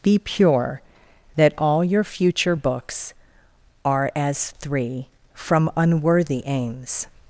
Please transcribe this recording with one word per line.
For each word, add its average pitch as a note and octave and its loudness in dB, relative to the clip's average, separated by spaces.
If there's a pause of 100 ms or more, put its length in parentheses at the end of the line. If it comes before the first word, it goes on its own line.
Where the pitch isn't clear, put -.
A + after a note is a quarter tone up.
Be G#3 4
pure C3+ 2 (540)
that D3+ 4
all D#3 2
your G3 2
future F3+ 0
books C3 -6 (720)
are C#3 0
as C#3+ -4
three C3 -6 (260)
from D#3+ 0
unworthy E3 2
aims. B2+ -6 (220)